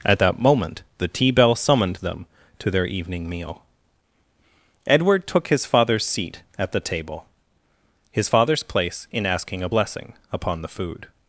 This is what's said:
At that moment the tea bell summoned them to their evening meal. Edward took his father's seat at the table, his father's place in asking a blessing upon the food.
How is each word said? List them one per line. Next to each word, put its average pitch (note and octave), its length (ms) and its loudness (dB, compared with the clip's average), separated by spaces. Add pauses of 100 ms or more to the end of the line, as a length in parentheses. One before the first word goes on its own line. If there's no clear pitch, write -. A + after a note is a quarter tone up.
At G2+ 160 4
that F#2 200 4
moment B2 440 2 (160)
the A2+ 100 -2
tea C3 220 2
bell A#2+ 240 6
summoned G2+ 420 2
them F2 300 -8 (320)
to G2+ 120 -2
their F#2 140 2
evening F2 440 -6
meal. E2+ 340 -10 (1200)
Edward F3 400 2
took - 220 0
his C#3+ 160 0
father's A2+ 400 2
seat - 380 -8 (140)
at G2 160 -4
the G2 80 0
table, D#2 460 -8 (840)
his G#2+ 180 -2
father's A#2+ 360 2
place - 480 -4
in A2 140 -4
asking F2+ 380 -4
a F2+ 60 -4
blessing - 460 -2 (180)
upon E2 320 -4
the D#2+ 60 -8
food. - 380 -8 (220)